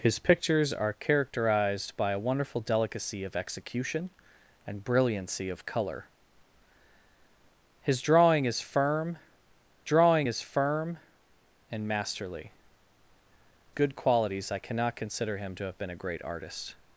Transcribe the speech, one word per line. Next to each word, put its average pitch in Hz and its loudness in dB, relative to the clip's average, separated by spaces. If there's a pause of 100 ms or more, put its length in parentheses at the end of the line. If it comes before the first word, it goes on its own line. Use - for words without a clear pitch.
His 113 4
pictures 156 2
are 107 -2
characterized 107 0
by 101 0
a 98 -2
wonderful 127 -2
delicacy 110 -2
of 95 -8
execution 151 -4 (560)
and 104 -8
brilliancy 110 0
of 90 -8
color. 92 -4 (1800)
His 131 0
drawing 160 6
is 120 0
firm 156 0 (640)
drawing 160 6
is 117 -2
firm 156 -2 (720)
and 107 -4
masterly. 101 -4 (1200)
Good 139 0
qualities 107 2
I 98 -4
cannot 117 -2
consider 104 -4
him 95 -8
to 101 -8
have 92 -8
been 92 -8
a 87 -10
great 85 -8
artist. 82 -10 (200)